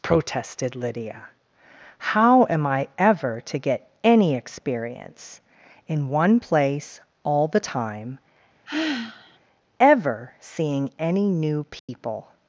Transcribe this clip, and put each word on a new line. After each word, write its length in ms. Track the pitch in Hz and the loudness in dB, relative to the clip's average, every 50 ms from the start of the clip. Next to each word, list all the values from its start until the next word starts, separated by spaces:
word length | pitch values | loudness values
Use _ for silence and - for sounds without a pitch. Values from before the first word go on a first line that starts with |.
protested 720 | - - 165 165 - - - 131 - - - - 135 127 127 | 2 2 2 2 2 -2 -6 -8 -8 -8 -10 -8 -8 -6 -6
Lydia. 520 | 127 120 120 113 120 113 104 107 - - - _ _ _ _ _ _ _ - - - - - - _ | -6 -8 -6 -6 -8 -10 -10 -12 -16 -20 -20 _ _ _ _ _ _ _ -20 -20 -20 -20 -20 -20 _
"How 460 | - - - 214 220 240 254 254 240 - | -8 -2 0 4 4 6 6 6 6 4
am 160 | 170 156 147 | 2 0 0
I 220 | 143 135 135 139 - _ | 0 0 -2 -2 -4 _
ever 440 | - 185 214 214 156 - 127 113 117 | 2 4 4 4 2 0 -4 -4 -6
to 180 | - - - 139 | -8 -6 -8 -4
get 300 | - 143 127 - - _ _ _ - | -2 -2 -2 -2 -4 _ _ _ 4
any 320 | 226 233 226 202 165 139 | 6 6 6 6 4 2
experience, 1040 | 120 - - - - _ 151 123 113 113 117 123 - - - - - - - - - _ _ _ _ _ - - _ _ | -2 -4 -10 -18 -8 _ -4 -4 -4 -6 -8 -10 -12 -16 -18 -20 -20 -20 -20 -20 -20 _ _ _ _ _ -20 -20 _ _
in 220 | - 160 151 143 127 | -4 -4 -2 -2 -2
one 300 | 139 151 165 196 226 | 0 2 4 4 4
place 640 | 240 - - 165 151 143 139 143 147 - - - - _ _ _ _ _ | 2 2 2 2 2 2 2 0 -4 -8 -12 -20 -20 _ _ _ _ _
all 240 | 147 147 147 151 156 | -2 0 0 0 0
the 120 | - 214 | 0 -2
time, 600 | - - - 131 113 110 104 107 107 120 135 - _ _ _ _ _ _ _ _ _ - 285 311 320 320 277 240 226 226 - - - _ _ _ _ _ _ _ _ _ _ _ | -2 -2 -6 -4 -4 -4 -8 -10 -12 -12 -14 -14 _ _ _ _ _ _ _ _ _ -8 -6 -4 -4 -4 -4 -6 -8 -12 -14 -20 -20 _ _ _ _ _ _ _ _ _ _ _
ever 520 | 240 285 302 247 165 139 113 110 120 131 _ _ | 4 6 6 4 2 -4 -4 -4 -10 -18 _ _
seeing 520 | - - - - 160 147 143 139 139 135 _ - | -20 -14 -6 -4 -4 -2 -2 -2 -4 -4 _ -6
any 300 | 160 165 175 196 202 202 | -4 -2 0 0 0 0
new 360 | 185 165 156 151 151 151 147 _ | 0 0 -2 -2 -2 -4 -6 _
people 640 | - - _ - 123 _ - 123 110 104 - _ _ _ _ | -16 -18 _ -16 -16 _ -8 -8 -8 -8 -12 _ _ _ _